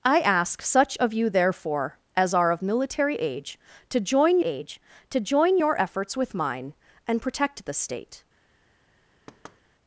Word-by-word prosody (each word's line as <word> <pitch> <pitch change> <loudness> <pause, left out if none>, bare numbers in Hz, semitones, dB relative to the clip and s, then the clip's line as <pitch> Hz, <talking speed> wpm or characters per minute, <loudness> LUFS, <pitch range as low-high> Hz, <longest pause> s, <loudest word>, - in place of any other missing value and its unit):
I 280 +7 +5
ask 190 - +2
such 270 0 +3
of 245 -3 +1
you, 225 0 +1
therefore, 175 -8 -1 0.2
as 185 0 +3
are 175 -2 +4
of 170 +2 -3
military 270 +7 -1
age 470 0 -6 0.3
to 250 - 0
join 285 - +4
age - - -5 0.3
to 265 - 0
join 305 - +3
your 310 -3 +2
efforts 195 +1 -3
with 260 -1 -3
mine, 135 -5 -5 0.3
and 230 -1 -1
protect 280 +2 -3
the - - -7
state. - - -6
235 Hz, 145 wpm, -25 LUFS, 185-285 Hz, 0.3 s, I